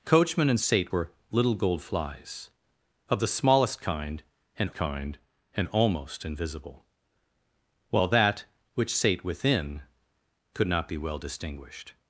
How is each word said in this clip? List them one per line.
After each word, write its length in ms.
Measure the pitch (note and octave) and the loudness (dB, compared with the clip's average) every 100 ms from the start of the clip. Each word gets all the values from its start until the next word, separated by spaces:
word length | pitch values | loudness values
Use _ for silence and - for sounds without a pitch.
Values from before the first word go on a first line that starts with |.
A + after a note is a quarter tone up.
Coachmen 440 | - D#3+ E3+ - D3 | 6 4 6 2 2
and 100 | A#2 | 2
sate 300 | - G#2 F2+ | 4 2 2
were 200 | F#2 D#2+ _ _ | -2 -2 _ _
little 240 | A2+ B2 | 0 2
gold 280 | G#2 G2 E2+ | 2 0 0
flies, 680 | - F2+ D2 C2+ - - - _ _ _ _ _ _ | -2 -4 -4 -10 -14 -16 -18 _ _ _ _ _ _
of 120 | A2+ | 0
the 60 | A2 | 0
smallest 540 | - C3+ C3+ A2 - | 0 4 4 2 -2
kind 420 | - D#2 D2+ D#2 _ _ _ - | -4 -4 -6 -8 _ _ _ -4
and 120 | F#2+ | -4
kind 440 | - D#2 C#2 C#2+ D2 _ _ _ - | -2 -4 -4 -8 -10 _ _ _ -4
and 120 | F2+ | 0
almost 560 | G#2+ A2+ E2 C#2 - | 2 2 2 -6 -10
invisible; 600 | D#2+ D#2 D#2+ C#2 C#2+ C2+ _ _ _ _ _ _ _ _ _ _ _ | -8 -6 -6 -6 -14 -18 _ _ _ _ _ _ _ _ _ _ _
while 180 | A2 F#2 | 2 4
that, 360 | A#2 G#2 G#2 - _ _ | 4 4 2 -14 _ _
which 200 | - A#2 | -4 -2
sate 300 | - A2+ F2+ | 2 2 2
within, 580 | F#2 E2+ C3+ A#2 D2 C#2+ - _ _ _ _ _ _ | -4 -2 2 2 -2 -8 -14 _ _ _ _ _ _
could 140 | - G2 | -2 0
not 200 | F2 D#2+ | 0 -2
be 80 | D#2 | -6
well 220 | D#2 D2+ | -4 -4
distinguished. 760 | D2+ - D#2+ C#2 C#2 - - _ | -8 -8 -8 -8 -14 -16 -18 _